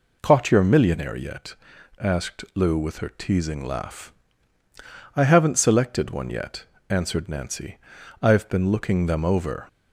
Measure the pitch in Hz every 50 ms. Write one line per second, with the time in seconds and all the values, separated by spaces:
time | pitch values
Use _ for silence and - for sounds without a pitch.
0 | _ _ _ _ - - 151 131 - - 127 104 92 92 123 156 120 90 82 76
1 | 76 65 57 64 67 73 71 - _ - - _ _ - - - - _ _ _
2 | - 101 90 87 - - _ - - _ _ 95 95 85 80 80 76 78 - -
3 | 73 69 _ - - - 101 90 80 78 76 71 67 64 67 58 50 - - -
4 | - - _ _ _ _ _ _ _ _ _ _ _ _ _ - - - - -
5 | - - _ 143 143 135 165 170 156 156 143 - - 120 110 117 127 - - -
6 | 76 67 - 73 65 62 58 57 50 - - - - _ _ _ _ _ 101 92
7 | 85 - - 82 78 - 78 71 64 62 - - - - - _ _ - - -
8 | - - - _ - 113 107 101 - _ - 92 92 95 104 107 - - 98 90
9 | 90 82 82 80 80 85 98 92 82 76 62 - - _ _ _ _ _